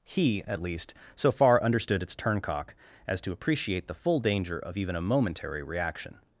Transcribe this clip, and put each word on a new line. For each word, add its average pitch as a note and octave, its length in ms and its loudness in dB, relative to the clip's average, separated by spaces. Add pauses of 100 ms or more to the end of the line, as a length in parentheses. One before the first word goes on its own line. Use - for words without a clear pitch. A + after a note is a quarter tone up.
He, A#2 440 0
at G2 140 -4
least, E2+ 320 -6 (220)
so C#3 160 2
far B2 300 6
understood A2 400 2
its F2+ 140 -6
turncock F2+ 580 -2 (340)
as F#2+ 140 -2
to G2 100 -6
appreciate F#2+ 560 -2
the F2+ 60 -8
full E3 260 0
danger G2 380 0
of F2 200 -8
even F2+ 180 -2
a E2+ 60 -2
momentary F2 640 0
reaction. D#2+ 580 -6 (200)